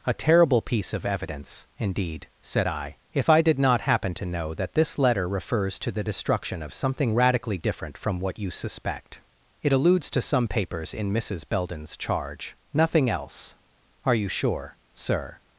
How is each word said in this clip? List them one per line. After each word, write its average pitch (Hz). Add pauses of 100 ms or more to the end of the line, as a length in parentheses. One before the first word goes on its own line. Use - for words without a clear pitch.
"A 123
terrible 156
piece -
of 95
evidence, 82 (100)
indeed," 90 (160)
said 98
I, 73 (160)
"if 139
I 160
did 151
not 127
happen 110
to -
know 82
that 92
this -
letter 113
refers 98
to 117
the 101
destruction 98
of 76
something 135
radically 123
different 82
from 92
what 92
you 98
suspect. - (420)
It 135
alludes 160
to 139
some 120
papers 90
in 101
Missus 101
Belden's 85
charge; 73 (160)
nothing 147
else." - (500)
"Are 127
you 101
sure, 76 (160)
sir?" - (200)